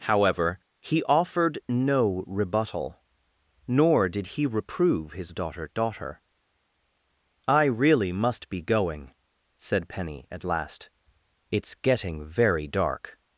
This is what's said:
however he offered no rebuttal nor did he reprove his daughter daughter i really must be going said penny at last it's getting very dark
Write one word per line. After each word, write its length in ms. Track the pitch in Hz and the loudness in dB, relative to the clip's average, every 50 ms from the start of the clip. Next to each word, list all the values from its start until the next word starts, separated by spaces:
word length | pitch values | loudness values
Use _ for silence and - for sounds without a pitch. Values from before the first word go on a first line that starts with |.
however 560 | - - 110 104 101 95 87 - 85 85 92 - _ _ _ _ | 0 2 2 4 4 4 4 2 0 0 -2 -4 _ _ _ _
he 240 | - - 151 165 - | -4 -2 -2 0 2
offered 560 | - 143 156 175 - - 175 170 165 143 110 _ - | 2 2 2 2 0 0 0 0 0 0 -4 _ -2
no 540 | 120 123 131 139 139 135 117 104 92 92 90 | -2 0 0 2 2 2 2 2 0 -2 -6
rebuttal 720 | - 98 98 104 90 95 110 110 - - 87 69 67 - _ _ _ _ _ _ _ _ _ _ _ _ _ _ | -6 -4 -4 0 2 2 0 0 0 -4 -6 -6 -6 -8 _ _ _ _ _ _ _ _ _ _ _ _ _ _
nor 420 | - 123 135 156 165 156 123 98 90 | 0 4 4 6 6 6 4 4 2
did 260 | 85 101 95 - - | 0 -4 -6 -4 -4
he 120 | - 147 | -2 -2
reprove 640 | 135 110 107 - - - - 175 180 131 82 78 76 | 0 -2 -4 -4 -4 0 2 2 4 4 0 -2 -8
his 200 | - - 87 82 | -10 -10 -10 -8
daughter 380 | 82 - 87 80 76 87 80 76 _ | -6 -6 -6 -6 -6 -8 -10 -6 _
daughter 460 | 110 113 113 107 - 78 69 - _ _ _ _ _ _ _ _ _ _ _ _ _ _ _ _ _ _ _ _ _ _ _ _ _ _ | -2 -2 -2 -2 -6 -10 -10 -10 _ _ _ _ _ _ _ _ _ _ _ _ _ _ _ _ _ _ _ _ _ _ _ _ _ _
i 180 | - 135 151 156 | 2 4 4 4
really 460 | 139 120 110 131 156 160 127 101 90 | 2 2 4 4 4 6 4 2 0
must 380 | 87 98 110 123 117 - - _ | 0 0 0 0 0 -2 -8 _
be 140 | 101 90 80 | -8 -8 -2
going 500 | - 113 110 98 85 78 73 69 64 _ _ _ _ _ _ _ _ _ | 0 0 2 2 -2 -4 -8 -12 -16 _ _ _ _ _ _ _ _ _
said 320 | _ - - 104 95 87 _ | _ -4 -2 -2 -2 -2 _
penny 360 | - 95 90 80 73 67 65 _ | -8 -8 -6 -6 -8 -12 -12 _
at 140 | - 90 90 | -14 -8 -4
last 440 | 90 85 80 78 - - - - - _ _ _ _ _ _ _ _ _ _ _ _ | -2 -2 -2 -2 -6 -10 -12 -12 -16 _ _ _ _ _ _ _ _ _ _ _ _
it's 240 | - 104 - - - | -4 -2 -2 -4 -10
getting 500 | _ - 131 127 113 - 90 80 76 76 | _ 0 0 0 0 -2 -6 -8 -8 -10
very 440 | 76 82 113 120 107 87 78 76 73 | -6 2 4 4 4 4 2 -2 -2
dark 500 | 76 98 90 73 69 - - - - _ _ _ _ | -2 0 0 0 -2 -6 -10 -18 -20 _ _ _ _